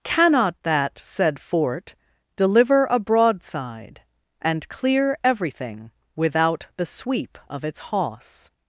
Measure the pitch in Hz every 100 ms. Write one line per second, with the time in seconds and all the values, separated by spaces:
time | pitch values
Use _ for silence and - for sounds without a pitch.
0 | - - 339 285 196 - 165 151 139 -
1 | - - 170 143 - 170 139 139 - _
2 | _ _ _ - 190 214 240 277 269 247
3 | 196 226 226 190 - 156 127 113 104 -
4 | _ _ _ _ 160 160 - - 262 262
5 | 277 269 254 226 170 - 123 107 113 _
6 | _ - 160 160 165 165 - - 175 -
7 | 240 254 127 - _ 139 151 - - 202
8 | 143 110 - - - _